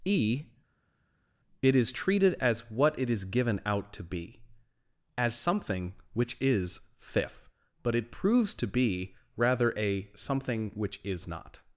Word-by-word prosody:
E, 145 Hz, -, +2 dB, 1.2 s
it 130 Hz, 0 st, +6 dB
is 125 Hz, -1 st, +5 dB
treated 190 Hz, +6 st, +3 dB
as 120 Hz, -2 st, 0 dB
what 145 Hz, +7 st, +3 dB
it 130 Hz, -2 st, -1 dB
is 110 Hz, -5 st, 0 dB
given 115 Hz, 0 st, +1 dB
out 105 Hz, 0 st, -2 dB
to -, -, -7 dB
be, 85 Hz, +6 st, -9 dB, 0.7 s
as 120 Hz, -1 st, +3 dB
something 100 Hz, -, 0 dB, 0.2 s
which 120 Hz, +2 st, -1 dB
is; 105 Hz, -10 st, 0 dB
fifth -, -, -4 dB, 0.3 s
but 120 Hz, -1 st, 0 dB
it 120 Hz, 0 st, -1 dB
proves 215 Hz, +1 st, +3 dB
to -, -, -2 dB
be 95 Hz, -7 st, 0 dB, 0.2 s
rather 120 Hz, 0 st, +3 dB
a 100 Hz, -1 st, -1 dB
something 120 Hz, -4 st, -2 dB
which 105 Hz, -1 st, -5 dB
is 95 Hz, -3 st, -4 dB
not. -, -, -11 dB
120 Hz, 145 wpm, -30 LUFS, 100-130 Hz, 1.2 s, it